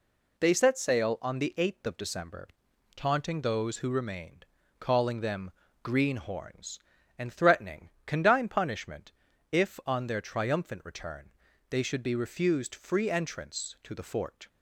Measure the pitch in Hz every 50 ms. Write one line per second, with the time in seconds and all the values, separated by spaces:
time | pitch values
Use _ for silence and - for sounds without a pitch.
0 | _ _ _ _ _ _ _ _ 165 170 175 - 254 262 262 - - - 127 117
1 | 110 113 117 - - 127 131 131 143 - - - 170 196 - _ - - - -
2 | - - - 95 85 85 87 87 90 - _ _ _ _ _ _ _ _ _ -
3 | - 139 143 147 143 - 165 160 131 120 113 110 110 117 113 - - 127 127 131
4 | 123 110 95 90 82 82 - - - _ _ _ _ _ _ _ - - 127 123
5 | 123 120 117 113 107 110 101 98 95 92 - _ _ _ _ _ _ 120 120 131
6 | 139 139 135 117 - - 95 82 - - - - - - - - _ _ _ _
7 | _ _ _ - 123 120 - - 170 170 170 - 107 92 78 - 87 - _ _
8 | _ - 151 156 165 208 240 269 247 208 - 202 185 147 110 - - - 78 78
9 | - - _ _ _ _ _ _ _ _ - 165 196 - - - - - 131 123
10 | 123 117 113 107 - - - 117 107 120 143 175 175 - 117 90 - 87 - -
11 | - 85 76 71 71 - _ _ _ _ _ _ _ _ - 131 123 - - 131
12 | 117 127 120 120 120 - - - 180 180 165 139 120 - - - - - - 196
13 | 220 202 170 170 165 147 - - 78 71 - - - - - _ - - - 123
14 | - - - 117 90 - _ _ - _ _ _